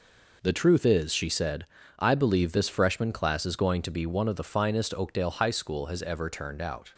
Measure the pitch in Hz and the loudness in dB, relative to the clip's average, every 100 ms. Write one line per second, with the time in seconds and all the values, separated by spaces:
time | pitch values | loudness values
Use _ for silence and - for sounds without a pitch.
0 | _ - _ _ 92 87 170 170 123 95 | _ -20 _ _ -2 4 6 6 6 4
1 | 78 - 85 - 80 76 - - - - | 2 -4 -2 -2 -2 -4 -10 -20 -20 -2
2 | 110 139 131 95 87 101 98 - 95 - | 0 2 4 4 2 0 0 2 2 2
3 | 113 107 80 78 90 85 95 90 82 82 | -4 -2 -2 -2 -4 0 2 2 -2 -4
4 | 82 90 110 95 - 104 107 110 110 - | -2 -2 -2 -4 -4 0 0 0 -2 -4
5 | 95 98 87 - 113 - - 73 73 87 | -4 -2 -4 0 -2 0 -6 -6 -4 -6
6 | - 82 80 - 73 73 85 62 - | -6 -6 -6 -6 -10 -8 -8 -8 -14